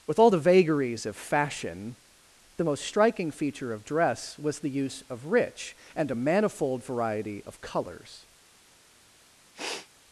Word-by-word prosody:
With 155 - -1
all 230 +1 +11
the 185 - +4
vagaries 150 -9 +5
of 110 -2 -7
fashion 120 - -3 0.6
the 175 - 0
most 145 -3 -1
striking 210 -6 +3
feature 140 -3 -5
of 105 -1 -9
dress 165 +3 0
was 150 0 -3
the 150 -2 -4
use 135 -1 -4
of 125 +3 -11
rich 480 - 0 0.2
and 155 -4 -1
a - - -2
manifold 145 - +1
variety 110 -5 -4
of - - -17
colours. - - -8
145 Hz, 135 wpm, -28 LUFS, 120-170 Hz, 0.6 s, all